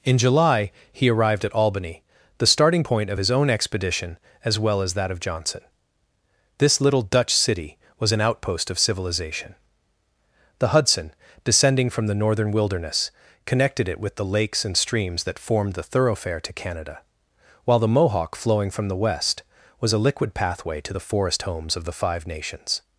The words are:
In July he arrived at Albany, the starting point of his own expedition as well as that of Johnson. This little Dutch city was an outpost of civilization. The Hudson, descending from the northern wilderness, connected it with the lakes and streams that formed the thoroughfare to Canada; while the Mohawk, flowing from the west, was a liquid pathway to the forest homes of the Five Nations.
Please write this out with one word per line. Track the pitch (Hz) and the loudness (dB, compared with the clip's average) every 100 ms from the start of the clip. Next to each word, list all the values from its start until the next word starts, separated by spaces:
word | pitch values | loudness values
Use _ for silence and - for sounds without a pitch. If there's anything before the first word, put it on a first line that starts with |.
In | - 127 | 4 4
July | 123 139 165 117 101 _ _ | 4 4 4 2 0 _ _
he | - 127 | 0 2
arrived | 113 110 107 | 4 2 2
at | 104 | 0
Albany, | 110 107 98 87 82 _ _ _ _ | 2 2 0 -8 -14 _ _ _ _
the | 117 | 2
starting | - 156 175 | 4 4 4
point | 147 113 101 | 2 0 0
of | 98 | -2
his | 98 | 0
own | 127 143 | 2 2
expedition | 107 - 101 92 - 90 85 _ _ | 0 -2 -4 -2 -4 -6 -12 _ _
as | 117 104 | -2 0
well | 107 101 | 0 0
as | 95 | -2
that | 92 92 | -2 -4
of | 90 | -4
Johnson. | 92 82 80 - _ _ _ _ _ _ _ _ _ _ | -6 -6 -8 -10 _ _ _ _ _ _ _ _ _ _
This | 143 - | 2 4
little | 139 135 | 4 2
Dutch | 104 127 120 | 4 2 2
city | - - 92 76 - _ _ | 0 0 -2 -6 -16 _ _
was | 107 | 0
an | 107 | 2
outpost | 110 - - 87 - | 0 0 -4 -4 -4
of | 90 | -2
civilization. | - 95 90 87 80 - - - _ _ _ _ _ _ _ _ _ _ | -2 -2 -4 -4 -6 -10 -12 -20 _ _ _ _ _ _ _ _ _ _
The | 117 | 2
Hudson, | 156 135 - 80 _ - - | 4 4 0 -4 _ -20 -6
descending | - - 139 131 123 | 0 4 4 4 0
from | - 107 | 0 0
the | |
northern | 101 107 110 107 | 2 2 2 2
wilderness, | 107 107 92 80 - - _ _ _ - | 2 0 -2 -4 -4 -6 _ _ _ -2
connected | 127 135 - 95 | 2 2 0 -4
it | - | -2
with | 101 - | -6 -4
the | |
lakes | 98 107 107 - | -2 0 0 -2
and | 107 90 | -2 -2
streams | - 113 92 85 | -2 -2 -2 -4
that | - - | -6 -8
formed | - 110 101 | 0 0 0
the | 90 | -4
thoroughfare | - 127 127 101 - 82 | -2 2 2 0 -4 -6
to | - | -8
Canada; | - 95 82 76 - _ _ _ _ _ _ | -10 -8 -8 -12 -16 _ _ _ _ _ _
while | - 120 | 2 2
the | 113 | 4
Mohawk, | 123 160 98 80 | 4 4 2 -4
flowing | - 117 107 101 | -4 0 2 0
from | - 101 | -4 -4
the | 92 | -2
west, | 110 80 - - _ _ _ _ | -2 -2 -4 -6 _ _ _ _
was | 113 | 0
a | 107 | 2
liquid | 120 - 101 | 2 0 -4
pathway | - 92 87 85 78 | -2 -4 -2 -6 -8
to | - | -6
the | 95 | -10
forest | - 104 92 - | -2 0 0 -2
homes | - 82 80 90 | -6 -6 -6 -6
of | |
the | 85 | -6
Five | - 92 85 80 | -4 -4 -4 -8
Nations. | 78 - - - - _ | -10 -10 -12 -8 -8 _